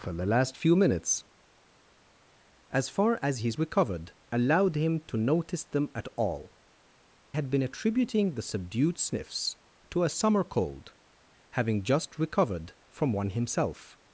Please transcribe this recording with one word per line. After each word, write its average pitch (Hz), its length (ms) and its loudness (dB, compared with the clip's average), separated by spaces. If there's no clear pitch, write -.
For 92 120 -6
the 85 120 -4
last 120 320 2
few 165 180 4
minutes, 151 500 2
as 135 180 0
far 220 320 2
as 135 200 -2
his 113 160 0
recovered 107 540 -2
allowed 151 460 2
him 160 320 0
to - 80 -6
notice 151 480 0
them 147 320 -2
at 110 220 -8
all, 87 340 -2
had 147 180 -4
been 135 140 0
attributing 214 720 0
the 113 80 -6
subdued 110 540 0
sniffs - 580 -6
to 175 120 0
a 160 60 2
summer 208 340 2
cold, 71 520 -4
having 110 340 0
just 135 340 0
recovered 110 540 -2
from 139 240 0
one 101 160 0
himself. 117 680 -4